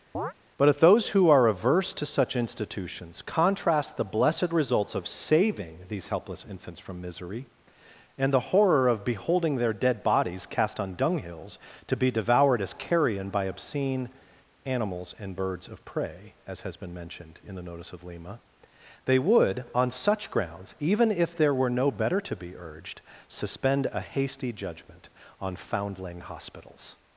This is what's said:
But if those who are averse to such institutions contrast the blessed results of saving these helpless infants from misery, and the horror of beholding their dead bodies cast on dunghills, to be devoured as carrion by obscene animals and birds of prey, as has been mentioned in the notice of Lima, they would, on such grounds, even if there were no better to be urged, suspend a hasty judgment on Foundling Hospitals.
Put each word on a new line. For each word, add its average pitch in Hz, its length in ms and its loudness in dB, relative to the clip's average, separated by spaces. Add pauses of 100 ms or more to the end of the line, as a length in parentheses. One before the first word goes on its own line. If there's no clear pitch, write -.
(560)
But 143 120 6
if 143 100 2
those 196 300 6
who 190 200 4
are 131 180 8
averse 117 480 2
to - 100 -6
such - 320 0
institutions 95 840 -6
contrast 165 760 0
the 110 80 0
blessed 139 480 2
results 127 420 0
of 95 120 -2
saving 110 720 0 (100)
these 98 180 -6
helpless 95 420 -6
infants 95 300 -12
from 90 220 -10
misery, 90 460 -10 (720)
and 135 160 2
the 127 180 0
horror 180 360 6
of 113 160 2
beholding 147 540 0
their 117 160 2
dead 120 280 0
bodies 107 460 2
cast - 320 0
on 95 160 -4
dunghills, 98 640 -4 (300)
to 127 100 0
be 120 140 2
devoured 120 500 4
as 95 140 -4
carrion 110 560 0
by 98 140 0
obscene 131 640 -4 (580)
animals 101 500 -2
and 95 180 -8
birds 92 320 -2
of 107 180 -14
prey, 95 500 -6 (120)
as 95 140 -8
has 92 160 -8
been 90 160 -10
mentioned 85 500 -12
in 95 120 -12
the 90 80 -10
notice 85 280 -12
of 87 120 -14
Lima, 87 360 -12 (680)
they 131 120 4
would, 131 560 4
on 123 160 4
such - 400 0
grounds, 87 500 -4
even 208 320 2
if 170 240 0
there 147 200 4
were 127 160 2
no 127 200 2
better 120 300 0
to - 140 -6
be 90 200 -10
urged, 82 460 -12 (260)
suspend 135 600 0
a 104 140 -2
hasty 135 520 -4
judgment 85 560 -10 (320)
on 95 140 -4
Foundling 92 680 -6
Hospitals. - 760 -14 (200)